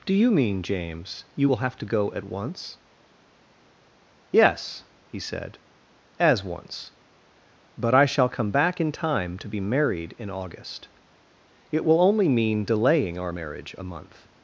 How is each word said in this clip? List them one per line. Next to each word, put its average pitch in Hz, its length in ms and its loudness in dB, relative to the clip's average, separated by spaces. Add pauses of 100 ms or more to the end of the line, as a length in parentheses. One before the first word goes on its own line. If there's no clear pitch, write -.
Do 190 80 0
you 226 180 4
mean, 107 320 2
James, 85 600 -6 (100)
you 139 120 2
will 135 100 2
have 123 200 -4
to - 80 -8
go 104 280 0
at 98 100 -6
once?"" 101 560 -8 (1500)
Yes," - 540 2 (200)
he - 140 -10
said," 87 400 -8 (600)
as 139 240 4
once. - 500 -10 (840)
But 117 180 2
I 139 100 8
shall 127 240 2
come 107 220 -2
back 156 280 0
in 156 120 0
time 95 480 -2
to - 100 -12
be 101 140 -4
married 104 560 -2
in 107 120 -8
August. - 600 -10 (840)
It 156 140 0
will 160 160 6
only 196 280 4
mean 110 360 2
delaying 110 520 2
our 90 160 -4
marriage 78 460 -8
a 95 60 -10
month." 87 440 -12 (160)